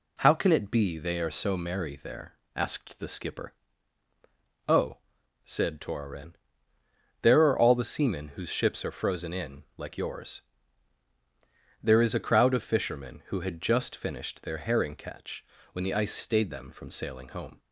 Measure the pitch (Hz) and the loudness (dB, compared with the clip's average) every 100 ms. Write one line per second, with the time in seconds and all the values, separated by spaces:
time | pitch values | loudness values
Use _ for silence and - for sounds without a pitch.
0 | _ - 139 160 190 151 107 113 98 80 | _ 4 4 6 4 2 2 0 0 -2
1 | 80 87 82 - 104 92 85 92 80 71 | -4 -2 -2 -2 -2 -2 -2 -4 -4 -6
2 | - 58 - _ _ - 80 - - - | -10 -10 -12 _ _ -4 -2 -4 -8 -10
3 | - - 80 - - _ _ _ _ _ | -6 -4 -4 -8 -12 _ _ _ _ _
4 | _ _ _ _ _ _ - 156 76 - | _ _ _ _ _ _ 2 2 2 -8
5 | _ _ _ _ - - 90 76 - 76 | _ _ _ _ -8 -2 -2 -2 -8 -6
6 | 71 71 73 _ _ _ _ _ _ _ | -6 -10 -12 _ _ _ _ _ _ _
7 | _ _ 117 139 156 - 120 123 117 - | _ _ 6 8 6 6 6 6 2 0
8 | 139 78 73 71 90 - 117 - 87 - | 0 0 -6 -8 -6 0 0 0 -8 -2
9 | 104 87 82 90 78 71 - - 76 - | -2 0 -4 -4 -6 -10 -18 -10 -8 -4
10 | 87 87 - - _ _ _ _ _ _ | -4 -4 -8 -10 _ _ _ _ _ _
11 | _ _ _ _ _ _ _ _ 110 110 | _ _ _ _ _ _ _ _ 4 6
12 | 117 110 - 110 123 123 - 110 - 73 | 6 0 4 4 6 2 0 0 0 -6
13 | 65 64 - 98 92 82 - 123 - - | -10 -14 -6 -2 -2 -4 0 2 0 -4
14 | 90 67 - - - 80 110 120 78 71 | -6 -6 -8 -10 -8 -6 -2 0 0 -6
15 | - - - - _ - - 92 92 92 | -12 -12 -14 -14 _ -20 -10 -4 -2 0
16 | 104 - - 110 101 67 64 - 73 - | 0 -2 2 0 0 -6 -12 -14 -8 -6
17 | 76 64 65 90 - - _ | -6 -8 -10 -10 -10 -14 _